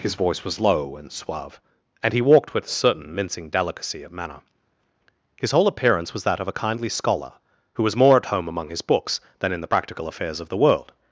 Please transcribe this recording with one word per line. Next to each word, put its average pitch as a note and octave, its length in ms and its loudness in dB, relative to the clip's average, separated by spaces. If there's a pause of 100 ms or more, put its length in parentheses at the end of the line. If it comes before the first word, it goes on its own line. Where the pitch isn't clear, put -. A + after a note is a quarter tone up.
His G#2 140 -4
voice F2+ 280 -2
was F#2+ 160 -6
low D#2 360 2
and D2 160 -16
suave, D2+ 500 -10 (400)
and A2+ 100 0
he A#2 100 0
walked C#3 340 6
with G#2+ 100 -2
a - 100 -6
certain D#2+ 380 0
mincing F2+ 360 -6
delicacy E2+ 520 -4
of C#2+ 100 -16
manner. E2 300 -10 (920)
His - 160 -4
whole E3+ 160 4
appearance G#2 440 2
was G#2+ 120 -8
that F#2 160 0
of F#2+ 80 -4
a F#2+ 120 -8
kindly A2+ 300 -4
scholar, D#2 440 -2 (420)
who A2+ 80 0
was G#2+ 120 0
more C3 220 8
at B2 100 2
home F2 220 -2
among E2 220 -6
his E2+ 120 -8
books - 380 -2 (200)
than F#2 120 0
in E2+ 80 -4
the E2+ 140 -2
practical E2 360 -2
affairs D#2+ 320 -6
of E2 80 -10
the F#2 80 -6
world. G#2 360 2 (200)